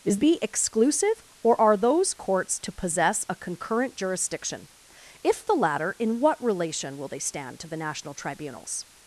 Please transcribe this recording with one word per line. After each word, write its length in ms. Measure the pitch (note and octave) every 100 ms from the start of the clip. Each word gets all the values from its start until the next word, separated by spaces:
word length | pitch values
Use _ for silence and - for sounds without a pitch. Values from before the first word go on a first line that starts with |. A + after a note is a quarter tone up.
Is 140 | -
be 240 | G3+ C#4+ E4+
exclusive, 800 | - - - A3 B3+ D4+ G4+ A4 - -
or 180 | A3+ A#3
are 180 | G#3+ G#3
those 360 | A#3 D#4 G4
courts 460 | - - F#3+ F#3 -
to 120 | -
possess 520 | - F3+ E3+ E3 G#3+ -
a 60 |
concurrent 600 | F3+ - F3 - A3+ C4
jurisdiction? 720 | - F#3+ F#3 - D#3+ - A#2 - - - - - -
If 220 | E4 A4
the 80 | -
latter, 420 | F#4 E3+ C#3+ E3 -
in 200 | A#3 A#3
what 240 | D4+ D4
relation 540 | A#3+ F#3 E3 - C#3+ C#3
will 100 | C3+
they 120 | C#3
stand 420 | - D#3 C3 A#2+
to 60 | D#3+
the 80 | D#3+
national 360 | D#3 D3 D3
tribunals? 720 | C#3+ D#3 C#3 D3+ A2 - - - -